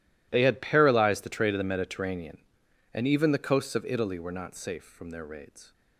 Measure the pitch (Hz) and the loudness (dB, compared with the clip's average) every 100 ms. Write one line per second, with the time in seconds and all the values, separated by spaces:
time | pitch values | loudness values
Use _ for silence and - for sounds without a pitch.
0 | _ _ _ 123 131 110 - 151 147 117 | _ _ _ 2 4 2 0 6 6 6
1 | 107 98 92 - 107 98 95 92 92 - | 4 2 -4 -2 0 0 -2 -2 -4 -4
2 | 95 92 80 - _ _ _ _ _ - | -6 -6 -10 -16 _ _ _ _ _ -4
3 | 127 143 156 143 - 135 131 113 - 120 | 0 2 2 2 0 0 0 -6 -4 -4
4 | 107 90 87 90 90 - - 82 - - | -2 -4 -6 -8 -10 -10 -10 -10 -12 -18
5 | 85 82 76 78 - - - _ _ | -14 -12 -12 -14 -16 -20 -20 _ _